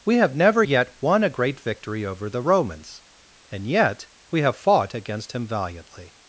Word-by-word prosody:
We 220 +3 +2
have 205 - +3
never 215 +8 +5
yet 125 - +2
won 200 +9 +3
a 200 - +3
great 130 +2 -2
victory 110 -1 -6
over 100 +2 -8
the 125 +2 -5
Romans, 160 - -1 0.5
and 100 0 -9
yet 210 - +1 0.2
we 165 -3 0
have 135 -3 +1
fought 200 -6 +2
against 105 -1 -8
him 120 -2 -6
valiantly. 90 -7 -9
125 Hz, 180 wpm, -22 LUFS, -, 0.5 s, never